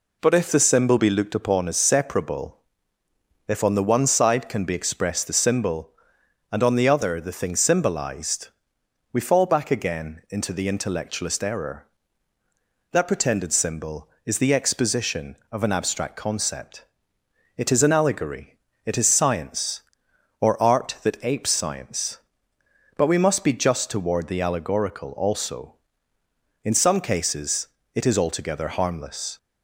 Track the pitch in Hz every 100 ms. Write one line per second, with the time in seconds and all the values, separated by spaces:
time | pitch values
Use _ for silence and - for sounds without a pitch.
0 | _ _ 160 175 170 147 - 127 123 123
1 | 107 98 104 107 107 95 87 82 - 139
2 | - - 78 67 69 _ _ _ _ _
3 | _ _ _ _ - 107 104 101 98 117
4 | 135 - 117 123 - 110 90 90 - -
5 | 90 82 - - 120 123 104 80 71 _
6 | _ _ _ _ _ 107 120 123 127 147
7 | 104 85 90 - 92 87 - 180 127 80
8 | 69 67 - - - _ _ _ _ _
9 | _ 123 - 185 180 151 - 123 92 82
10 | 80 80 _ 101 - 90 98 98 104 87
11 | - - 85 - 98 110 73 71 _ _
12 | _ _ _ _ _ _ _ _ _ 175
13 | 180 190 131 104 87 - 87 80 78 76
14 | - _ - 110 131 139 - - 117 123
15 | - - 71 71 _ 110 107 92 - -
16 | 76 - 107 107 - 67 - - _ _
17 | _ _ _ _ _ - 120 123 147 156
18 | 156 113 78 67 69 _ _ _ - 117
19 | 110 - 143 101 - - - - _ _
20 | _ _ _ _ 107 - 117 127 - -
21 | 110 - 117 135 - - 82 69 65 -
22 | - - _ _ _ _ _ _ _ -
23 | 143 175 185 196 151 120 135 123 - 107
24 | 87 87 82 90 87 87 80 101 98 -
25 | 69 - 98 104 - 62 67 _ _ _
26 | _ _ _ _ _ _ 107 110 180 196
27 | - 92 - 73 73 - - _ _ -
28 | 135 101 82 - - 76 78 - 90 85
29 | 71 - - - _ _